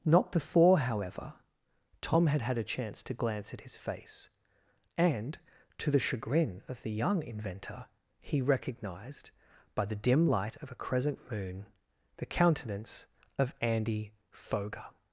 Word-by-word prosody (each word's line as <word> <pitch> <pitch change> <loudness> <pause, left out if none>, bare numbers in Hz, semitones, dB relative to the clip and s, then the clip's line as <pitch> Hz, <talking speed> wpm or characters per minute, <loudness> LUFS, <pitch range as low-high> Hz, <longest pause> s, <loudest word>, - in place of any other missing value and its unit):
Not 165 +3 +6
before, 170 +2 +7
however, 105 -8 -3 0.7
Tom 165 0 +4
had 150 -1 +3
had 120 +1 -1
a 115 - 0
chance 110 -2 -3
to - - -5
glance 110 -4 -3
at - - -9
his - - -11
face, - - -7 0.7
and, 155 -5 +2 0.4
to 150 - 0
the 140 - +6
chagrin 120 - +1
of 130 -2 -8
the 110 - -4
young 120 - +1
inventor, 105 -6 -8 0.3
he 140 - -1
recognized, 125 -3 -2 0.5
by - - +1
the 110 +2 -4
dim 125 +10 +5
light 110 -6 +1
of 140 - -10
a - - -10
crescent 130 +2 -2
moon, 95 -2 -5 0.5
the - - -5
countenance 125 -12 +1 0.3
of 135 -1 +1
Andy 110 -2 0 0.2
Foger! 105 +1 -5
120 Hz, 145 wpm, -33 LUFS, 105-145 Hz, 0.7 s, before